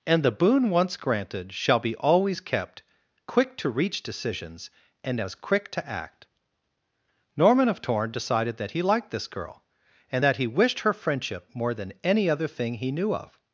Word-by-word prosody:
"And 165 -1 +4
the - - +5
boon 235 +7 +4
once 180 +1 +2
granted 100 - -4
shall 105 +5 +3
be 115 -1 -3
always 180 - +3
kept." 185 - -4 0.4
Quick 255 +1 +2
to 140 - -2
reach 145 - -1
decisions 80 0 -7 0.3
and 125 -2 -3
as 95 -3 -5
quick 200 0 -1
to - - -5
act, - - -9 1.1
Norman 255 0 +7
of 200 - -3
Torn 110 -2 -1
decided 115 -1 -1
that 105 -3 -6
he 170 - -2
liked 210 +4 +1
this - - -5
girl - - -11 0.5
and 130 +1 0
that 140 -2 +5
he 130 -3 0
wished 225 - +3
her 215 -1 +3
friendship 135 - -4
more 120 0 -2
than 100 -3 -10
any 190 0 +3
other 155 +1 0
thing 120 -3 -5
he 130 +3 -4
knew 190 +9 -1
of. - - -9
145 Hz, 180 wpm, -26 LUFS, -, 1.1 s, Norman